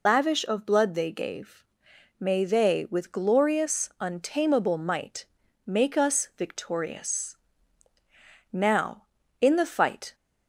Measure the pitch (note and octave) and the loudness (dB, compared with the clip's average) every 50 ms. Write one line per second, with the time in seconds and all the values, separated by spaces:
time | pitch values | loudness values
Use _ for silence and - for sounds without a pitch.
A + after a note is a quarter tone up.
0 | _ G#3 G#3+ C4 C#4+ D#4+ D#4 - - - A3 G#3 - - G3+ G#3 A3 G3+ E3 E3+ | _ 4 4 4 2 0 -2 -2 -2 -4 -6 -6 -2 0 2 2 2 2 0 -4
1 | E3 E3 D#3+ - - A#2 F2+ - - - - - _ _ _ _ _ _ - - | -6 -4 -6 -6 -8 -8 -8 -12 -14 -18 -20 -20 _ _ _ _ _ _ -20 -20
2 | _ _ _ _ F#3+ F#3+ F#3+ F#3+ F#3+ F3 G#3 A#3 A3+ G3 E3+ D#3+ D#3 - - F3 | _ _ _ _ -4 -2 0 0 0 0 2 4 4 4 2 2 -2 -2 -4 -4
3 | F3 - - G3+ F3+ G3+ A3+ C4 C#4+ D4+ D4+ D#4 D#4 D4+ - - - - _ _ | -4 -4 -6 -2 0 4 4 4 4 4 2 -2 -2 -2 -2 -4 -4 -8 _ _
4 | G3+ F3+ F3 F3 E3+ - - C#4+ D#4 D#4 C#4+ B3 F#3 F#3 E3+ D#3+ D#3+ F3 F3 D3+ | -6 -6 -6 -8 -10 -6 -4 -2 2 2 2 2 2 0 -2 0 -2 -4 -4 -4
5 | - - _ - - _ _ _ _ _ _ _ _ - F#3 G#3+ B3+ C#4 - D#4 | -6 -10 _ -16 -18 _ _ _ _ _ _ _ _ -2 0 2 2 2 2 2
6 | C#4+ C#4+ C#4 - - - _ _ F3+ E3 - - - - E3+ E3 E3 - - - | 2 2 0 -2 -4 -6 _ _ -8 -8 -8 -16 -8 -6 -4 -4 -4 -6 -10 -10
7 | - - - - - - - _ _ _ _ _ _ _ _ _ _ _ _ _ | -8 -8 -6 -6 -8 -10 -14 _ _ _ _ _ _ _ _ _ _ _ _ _
8 | _ _ _ - - - - _ _ _ - F#3 G3 G#3+ A3 F#3 - - - - | _ _ _ -20 -20 -20 -20 _ _ _ -4 0 2 2 2 2 0 -4 -10 -14
9 | _ _ _ _ _ _ _ _ A#3+ C4+ D#4 F4 E4+ - - - F3 C3+ - - | _ _ _ _ _ _ _ _ 4 4 4 4 0 -2 2 0 0 0 0 -8
10 | - - _ _ _ _ _ _ _ | -16 -18 _ _ _ _ _ _ _